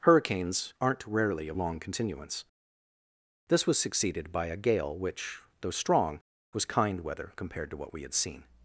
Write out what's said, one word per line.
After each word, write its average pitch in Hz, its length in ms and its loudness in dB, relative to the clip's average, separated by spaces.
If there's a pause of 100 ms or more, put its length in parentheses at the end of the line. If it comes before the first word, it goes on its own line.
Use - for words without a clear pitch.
Hurricanes 98 800 4
aren't 127 240 0
rarely 104 420 0
of 78 120 -4
long 82 260 -2
continuance; 76 640 -6 (1040)
this 170 200 4
was 120 120 2
succeeded 85 540 -2
by 85 140 -2
a 85 100 -6
gale, 95 400 2
which, - 420 -6 (220)
though 92 100 -2
strong, 87 480 2 (340)
was 107 120 -2
kind 101 360 0
weather 78 360 -6
compared 82 340 -8
to 76 60 -10
what 71 160 -10
we 76 100 -8
had 65 100 -10
seen. 78 300 -4 (220)